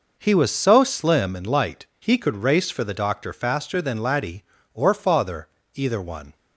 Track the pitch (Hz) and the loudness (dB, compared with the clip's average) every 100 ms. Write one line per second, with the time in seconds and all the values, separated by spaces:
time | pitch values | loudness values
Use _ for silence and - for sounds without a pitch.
0 | _ _ 214 196 120 - - 233 262 - | _ _ 2 2 2 0 6 6 6 0
1 | 156 156 95 92 98 139 98 69 - _ | 2 2 2 -4 -2 -2 -2 -6 -20 _
2 | - 240 156 104 117 160 - - 104 101 | 0 0 0 0 2 2 0 -6 -4 -2
3 | 104 101 92 - 120 143 - 185 143 110 | -2 -4 -8 -6 -4 -4 -4 -6 -4 -4
4 | 117 143 98 92 _ _ _ - 151 208 | -2 -2 -4 -12 _ _ _ 0 0 2
5 | 196 156 95 82 - _ _ - 135 113 | 2 2 0 -6 -12 _ _ -6 -4 -4
6 | 87 78 71 _ _ | -6 -10 -14 _ _